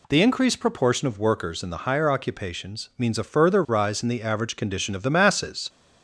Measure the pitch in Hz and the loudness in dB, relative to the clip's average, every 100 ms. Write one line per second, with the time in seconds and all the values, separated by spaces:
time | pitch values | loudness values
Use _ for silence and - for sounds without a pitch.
0 | _ 143 226 247 254 - 233 - 123 123 | _ 4 4 4 0 2 -2 2 2 2
1 | 135 98 110 107 85 82 92 82 - 139 | -2 0 0 0 -4 -6 -8 -6 -2 0
2 | 156 135 131 - 95 85 98 107 - - | 0 0 -4 -6 -8 -8 -12 -12 -14 -2
3 | 120 110 - 151 165 202 151 107 104 104 | -2 -2 -2 2 4 4 2 2 0 -2
4 | 120 120 113 107 110 - 110 92 - 95 | -2 -2 -2 -2 -4 -4 -4 -4 -4 -4
5 | 120 165 202 - - - - _ _ _ | 0 4 4 2 -6 -10 -12 _ _ _